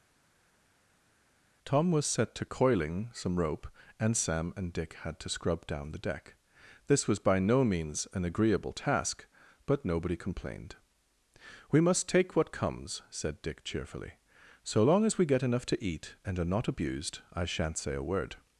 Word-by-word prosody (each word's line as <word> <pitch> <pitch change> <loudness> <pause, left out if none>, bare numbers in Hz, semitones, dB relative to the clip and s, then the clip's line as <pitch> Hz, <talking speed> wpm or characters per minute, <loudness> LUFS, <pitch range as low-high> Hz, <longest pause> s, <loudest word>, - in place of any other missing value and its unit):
Tom 150 +6 +3
was 150 -3 +3
set 120 -4 +1
to - - -5
coiling 110 - +1
some 90 -5 -3
rope 80 -4 -2 0.3
and 110 +1 +2
Sam 80 -5 +1
and 90 -3 -6
Dick 85 -2 -6
had - - -9
to - - -9
scrub 85 0 -2
down 75 -1 -7
the 80 - -11
deck. - - -6 0.5
This 140 -1 +4
was 110 -5 +2
by 95 - +4
no 120 +8 +5
means 80 -8 -1
an 95 -3 -3
agreeable 105 +5 +2
task, - - -1 0.4
but 140 -4 +1
nobody 85 0 -1
complained. - - -9 0.9
"We 145 - +7
must 180 +1 +4
take 180 0 +4
what 160 -1 +3
comes," 65 +2 -4
said - - -6
Dick - - -8
cheerfully. - - -8 0.5
"So 105 - +3
long 185 - +7
as 210 -2 +2
we 185 - +6
get 135 -4 +3
enough 125 -1 +1
to - - -1
eat 85 -6 -6
and 95 -2 -4
are 85 0 -1
not 100 - 0
abused 65 +2 -3
I - - -3
shan't 80 0 -2
say - - -2
a 70 0 -4
word." - - -3
100 Hz, 170 wpm, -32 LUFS, 85-135 Hz, 0.9 s, We